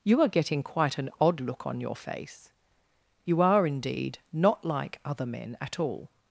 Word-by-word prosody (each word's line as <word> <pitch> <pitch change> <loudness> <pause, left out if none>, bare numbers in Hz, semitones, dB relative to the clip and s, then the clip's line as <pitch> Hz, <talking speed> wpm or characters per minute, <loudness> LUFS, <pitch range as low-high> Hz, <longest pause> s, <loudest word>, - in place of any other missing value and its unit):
You 230 +8 +6
are 315 - +7
getting 155 -6 +1
quite 155 -1 0
an 135 -2 -4
odd 160 -1 +4
look 125 - -7
on 65 -1 -5
your - - -5
face; - - -11 0.7
you 170 0 +3
are 190 +2 +7
indeed, 65 - -4
not 195 +7 +3
like 160 -5 -4
other 145 -4 -5
men 120 -1 -9
at - - -7
all. - - -4
155 Hz, 180 wpm, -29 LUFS, 130-175 Hz, 0.7 s, are